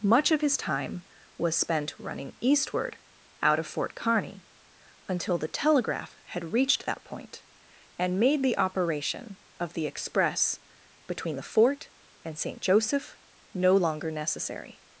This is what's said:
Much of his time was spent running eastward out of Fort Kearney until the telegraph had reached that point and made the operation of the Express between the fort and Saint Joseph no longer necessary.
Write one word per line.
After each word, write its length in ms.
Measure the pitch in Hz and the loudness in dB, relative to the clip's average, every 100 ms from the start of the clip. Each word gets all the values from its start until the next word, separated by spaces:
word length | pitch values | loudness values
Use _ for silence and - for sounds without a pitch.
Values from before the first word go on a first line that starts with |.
Much 300 | 202 240 294 | 6 4 4
of 100 | 302 | 2
his 160 | 302 - | 2 0
time 460 | - 139 139 175 - - - - | -2 -2 -4 -8 -12 -20 -20 -4
was 180 | 170 | -2
spent 380 | - - 160 147 - | 0 0 -2 -2 -8
running 340 | 156 135 139 - | -10 -8 -10 -2
eastward 580 | 247 285 - 131 - - _ - - - | 2 2 2 -4 -4 -8 _ -20 -20 -2
out 180 | 151 156 | 0 2
of 80 | 160 | -2
Fort 260 | - 123 | -4 -4
Kearney 520 | - 226 226 151 - - - _ _ - - - | -2 0 0 -2 -14 -20 -20 _ _ -20 -18 -4
until 300 | 180 - 175 | -4 0 -2
the 100 | 165 | -2
telegraph 720 | - 302 294 196 135 - - - | 0 4 4 2 -4 -8 -18 -10
had 260 | 175 160 | -8 -2
reached 320 | 220 269 - | 0 2 0
that 180 | - - | -2 -6
point 400 | - 131 - - - _ - - - - | -8 -12 -12 -18 -20 _ -20 -20 -16 -2
and 200 | 185 185 | 0 4
made 220 | 247 294 | 4 4
the 160 | 269 - | 2 2
operation 800 | 190 190 170 151 - - - 190 - - | 0 0 0 0 -4 -8 -10 -16 -20 -6
of 140 | 170 | -6
the 120 | 160 | -2
Express 760 | 151 - - 202 165 143 - - - - - - | -4 -6 -2 0 0 0 -2 -4 -12 -20 -20 -20
between 300 | - - 170 | -8 -6 -4
the 80 | 139 | -6
fort 460 | - - 240 285 - - - - | 0 4 4 4 -10 -20 -20 -12
and 120 | 165 156 | -10 -6
Saint 240 | - - | -8 -4
Joseph 560 | - 202 214 285 - - - _ _ | 4 4 4 -2 -4 -20 -20 _ _
no 220 | 180 185 | 2 4
longer 340 | 190 170 156 160 | 6 4 0 -4
necessary. 720 | 156 156 151 - - - - - - | -4 -4 -4 -6 -8 -12 -18 -20 -20